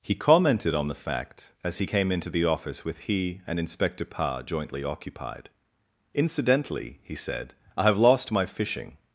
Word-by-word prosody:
He 100 - -1
commented 145 - +5
on 75 -1 0
the 70 - -4
fact 70 - -7
as 90 0 -3
he 100 - 0
came 95 -1 +1
into 90 -2 -2
the 85 -1 +1
office 80 -2 -1
with - - -5
he 95 -2 -2
and 85 - -2
Inspector 85 - -1
Parr 65 -1 -3
jointly 70 0 -5
occupied. 70 +1 -8 0.6
"Incidentally," 145 -3 +1
he - - -10
said, - - -5 0.2
"I 95 - +2
have 105 -2 +6
lost 125 +2 +6
my 95 -3 +2
fishing." - - -5
95 Hz, 170 wpm, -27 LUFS, 80-120 Hz, 0.6 s, have